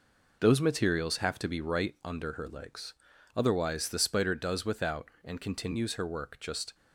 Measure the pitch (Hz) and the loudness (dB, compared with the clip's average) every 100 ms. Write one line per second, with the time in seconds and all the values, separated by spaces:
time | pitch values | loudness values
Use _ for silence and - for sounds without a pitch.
0 | _ _ _ _ 107 135 156 151 98 82 | _ _ _ _ 6 6 4 4 2 4
1 | 80 - 92 - 82 82 78 85 95 - | 0 0 0 0 -4 -2 0 0 0 -4
2 | - 87 78 78 80 69 - - - - | -8 -6 -6 -6 -10 -10 -14 -12 -14 -16
3 | - - - - 120 92 82 78 - 87 | -20 -20 -8 0 2 2 0 -2 -4 0
4 | - 104 95 82 90 92 90 85 85 78 | 2 2 2 2 0 -2 -2 -2 -2 -2
5 | - - - 87 104 92 90 85 113 - | -10 -18 -12 -8 -6 -4 -2 -2 -2 -2
6 | 87 82 71 - - 78 - - _ | -4 -4 -8 -10 -8 -6 -8 -12 _